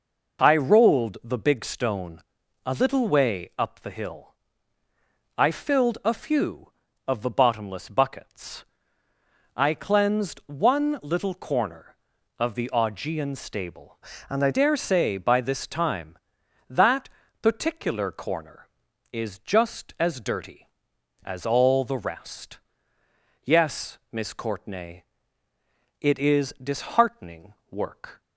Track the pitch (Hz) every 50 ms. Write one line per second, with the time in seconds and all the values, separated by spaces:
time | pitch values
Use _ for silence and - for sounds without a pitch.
0 | _ _ _ _ _ _ _ - 139 143 156 156 135 131 202 220 240 208 156 127
1 | 117 110 92 - - 117 127 117 95 147 143 117 - - - - 123 113 104 98
2 | 90 87 82 80 _ _ _ _ _ _ _ _ _ 127 131 127 240 247 277 269
3 | 247 202 147 143 135 120 104 90 90 - _ - 120 - _ - - 104 - 110
4 | 107 90 80 76 69 - _ _ _ _ _ _ _ _ _ _ _ _ _ _
5 | _ _ _ _ _ _ _ - 131 156 160 - - - 285 269 247 240 214 -
6 | - 220 233 - - - 302 294 208 117 82 67 - _ _ _ _ _ _ _
7 | _ - 131 110 104 127 107 - 131 120 113 110 104 98 95 90 - - 104 131
8 | 135 - - - - _ _ - - - - - - _ _ _ _ _ _ _
9 | _ _ _ _ _ _ _ _ _ _ _ - 135 147 156 - - - 202 202
10 | 202 202 208 214 208 170 - - _ - 147 135 180 240 269 294 294 294 302 254
11 | - 143 165 175 - 196 180 _ - - 147 127 110 85 82 82 - - _ _
12 | _ _ _ _ _ _ _ _ 120 123 101 123 117 117 - 117 113 110 104 -
13 | - 151 165 156 147 139 139 - - - - 107 92 87 82 - 71 - - _
14 | - - - - - - 135 139 139 139 135 262 277 302 302 269 - - 190 180
15 | 156 113 98 95 90 120 123 127 120 120 135 - - - - 156 170 151 110 87
16 | 78 78 82 _ _ _ _ _ _ _ _ _ _ _ 131 147 190 233 254 269
17 | - - _ _ _ _ _ _ - 220 226 - - 311 - _ - 175 123 107
18 | 101 95 - - - 107 95 82 80 76 78 - - _ _ _ _ _ _ _
19 | _ _ - 113 113 107 95 - _ - - 214 233 226 - - - - - -
20 | 165 175 143 123 104 - 107 95 - - - - _ _ _ _ _ _ _ _
21 | _ _ _ _ _ 95 92 90 - 117 117 123 127 131 135 135 127 113 135 120
22 | 92 92 85 - - - - - - _ - - _ _ _ _ _ _ _ _
23 | _ _ _ _ _ _ _ _ _ - 147 170 160 147 - - - - - _
24 | _ _ - 113 107 - - - - 113 104 92 _ - 98 92 87 85 85 90
25 | _ _ _ _ _ _ _ _ _ _ _ _ _ _ _ _ _ _ _ _
26 | - 147 143 - 139 147 147 143 139 131 - _ 131 135 143 - - - - -
27 | 233 226 _ _ - 85 85 82 82 95 101 _ _ _ - 101 98 87 - _
28 | - - - _ _ _ _